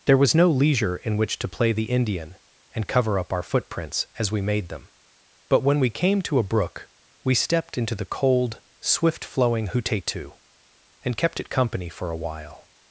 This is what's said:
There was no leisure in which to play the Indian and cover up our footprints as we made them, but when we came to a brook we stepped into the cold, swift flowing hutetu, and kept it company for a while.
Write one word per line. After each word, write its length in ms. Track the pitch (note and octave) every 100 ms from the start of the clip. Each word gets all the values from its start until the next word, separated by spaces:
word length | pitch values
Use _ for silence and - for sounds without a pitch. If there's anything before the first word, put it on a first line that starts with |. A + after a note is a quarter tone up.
There 120 | - C3+
was 180 | C#3
no 140 | D#3 F3
leisure 480 | C3+ D3+ C3+ G2 F2+
in 180 | A2+
which 220 | G#2+ G#2+ -
to 80 | -
play 260 | - A#2
the 180 | G#2+ A2
Indian 460 | B2 A2+ F#2 D#2+ - _ _ _
and 140 | A2+ G#2
cover 320 | B2+ A2 G2
up 120 | F2+
our 120 | F#2
footprints 640 | - C3 - - D#2 - - -
as 140 | G2+
we 100 | G#2
made 280 | G2 G#2 F2
them, 200 | D2+ - _ _ _ _ _ _
but 140 | C3
when 180 | C3 D3
we 120 | B2+
came 320 | - F#3 G3+
to 160 | - C#3
a 40 |
brook 460 | G2 A2 F2 - - _ _ _
we 120 | C3
stepped 420 | B2+ - E3 - -
into 160 | A2+
the 160 | G#2 G2
cold, 520 | - C3 B2+ B2 - _ _
swift 440 | - - E3 D#3
flowing 440 | - - B2 A2+ G#2
hutetu, 680 | A#2+ - F2 - F2 C#2 - _ _ _ _ _ _
and 100 | C3
kept 240 | A#2 - -
it 120 | -
company 360 | - B2 F#2+ E2+
for 220 | - F2
a 80 | E2
while. 500 | E2 D#2 D2+ C#2+ _ _ _